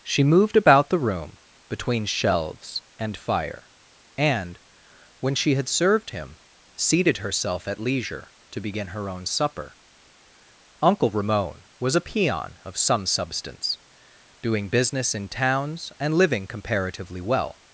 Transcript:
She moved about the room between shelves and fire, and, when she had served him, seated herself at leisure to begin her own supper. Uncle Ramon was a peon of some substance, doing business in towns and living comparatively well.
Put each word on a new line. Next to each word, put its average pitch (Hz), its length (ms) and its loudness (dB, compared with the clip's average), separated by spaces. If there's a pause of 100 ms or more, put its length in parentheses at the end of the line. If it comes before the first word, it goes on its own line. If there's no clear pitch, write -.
She - 200 2
moved 180 340 6
about 143 320 8
the 180 100 2
room 98 380 -2 (300)
between 113 380 -2
shelves 82 760 -2 (180)
and 107 180 -4
fire, 82 540 -4 (460)
and, 110 420 -2 (640)
when 135 140 0
she 139 200 2
had 135 140 -2
served 202 420 2
him, 76 260 -10 (380)
seated - 440 2
herself 98 480 -4
at 101 120 -4
leisure 110 540 -4 (180)
to 113 100 -6
begin 101 280 -6
her 98 200 -6
own 92 180 -8
supper. - 500 -4 (1040)
Uncle 165 280 4
Ramon 101 540 -2 (140)
was 127 160 0
a 175 60 4
peon 139 640 -2
of 95 120 -10
some 107 300 2
substance, - 720 -6 (600)
doing 107 280 0
business 127 460 0
in 101 140 -6
towns 139 680 -2
and 156 160 0
living 143 320 2
comparatively 92 720 -4
well. 95 400 -2 (120)